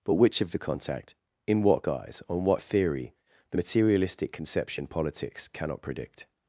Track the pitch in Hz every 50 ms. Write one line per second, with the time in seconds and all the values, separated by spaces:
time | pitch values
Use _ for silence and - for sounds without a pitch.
0 | _ - 85 92 120 110 - - 104 85 - 80 - 82 73 71 - - 67 62
1 | - - - _ _ _ _ _ _ - 107 107 101 101 82 - - 78 69 64
2 | 50 - - - - - 87 87 92 95 92 - - - - 101 92 85 71 65
3 | 62 60 _ _ _ _ _ _ _ _ - - - - - 117 110 110 104 95
4 | 95 90 - - - - - - 80 - - - - - - - 71 69 - 85
5 | 78 78 - - - - _ - - - - - 80 76 71 - - 69 67 73
6 | 60 - _ - - _ _ _ _